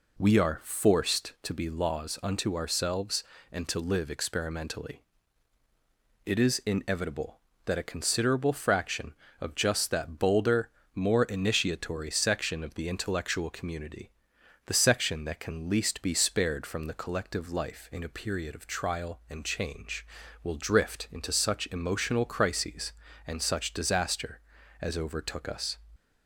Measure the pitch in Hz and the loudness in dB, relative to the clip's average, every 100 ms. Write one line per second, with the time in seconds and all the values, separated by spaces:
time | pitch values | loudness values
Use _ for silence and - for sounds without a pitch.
0 | _ - 98 107 82 78 - - 110 90 | _ 2 6 8 6 -2 -8 4 6 6
1 | - - - - - 87 82 80 87 78 | 4 -2 -4 -12 -8 -4 -4 0 0 0
2 | 76 - 98 98 107 85 82 - 87 92 | -6 -6 -2 0 0 -2 -2 0 0 -2
3 | 104 - - - - 90 85 95 85 95 | -2 -4 -6 -20 -10 -8 -4 -2 0 0
4 | 76 71 - 85 82 80 - - - - | 0 -4 -4 -2 -4 -4 -6 -8 -10 -12
5 | _ _ _ _ _ _ _ _ _ _ | _ _ _ _ _ _ _ _ _ _
6 | _ _ - 101 127 123 - 98 - 92 | _ _ -2 4 4 2 0 0 0 -2
7 | 82 76 - - _ _ - 87 - 87 | -2 -4 -8 -10 _ _ -2 -2 -2 -4
8 | - - 120 131 143 143 - 95 - - | 0 2 2 2 0 0 2 2 2 -6
9 | 76 - - - - - 101 104 - 85 | -8 -14 -20 -10 -8 0 2 2 0 0
10 | 82 80 95 101 110 117 - _ _ - | -2 2 4 6 4 2 0 _ _ 0
11 | 95 117 123 98 98 - 95 82 - 82 | 4 4 4 2 2 2 2 -2 -4 -6
12 | 76 - - 104 - 80 76 - 82 90 | -2 2 2 2 0 -4 -6 -4 -4 -2
13 | - 90 - - 80 - 87 80 76 - | 0 -2 0 -2 -2 -6 -6 -6 -8 -12
14 | - _ _ _ - - - 107 - 120 | -16 _ _ _ -20 -20 0 4 6 4
15 | - 80 73 76 - 80 82 104 - - | 0 -2 -4 -6 -6 -6 2 2 2 0
16 | 92 82 - - 85 76 - 82 78 - | 0 2 2 2 0 0 -6 -6 -6 -6
17 | - 90 - 101 82 87 73 - - 85 | -4 -4 -2 -6 -2 -4 -4 -8 -12 -8
18 | 85 - 107 95 78 - - - 92 85 | -8 -8 -4 -4 -4 -10 -8 -4 -2 -2
19 | 85 85 - 80 76 - 85 - - - | -4 -8 -10 -8 -4 -2 -4 -6 -8 -10
20 | - - - - 85 76 - 104 - - | -10 -18 -18 -8 -6 -4 6 6 6 -6
21 | - 82 - - - 104 - 90 85 101 | -10 -8 -2 2 2 0 -4 -4 0 0
22 | - 120 120 - 101 - - - - - | 2 0 0 2 2 2 -4 -6 -10 -10
23 | - - - 80 - 85 - - 82 92 | -20 -16 -8 -4 0 0 -2 -2 2 2
24 | 87 - - - _ - - - 82 80 | 2 -2 -6 -12 _ -20 -20 -6 -4 -2
25 | 78 78 - - - - - - - - | -2 -4 -6 -6 -8 -6 -6 -6 -14 -20
26 | _ _ | _ _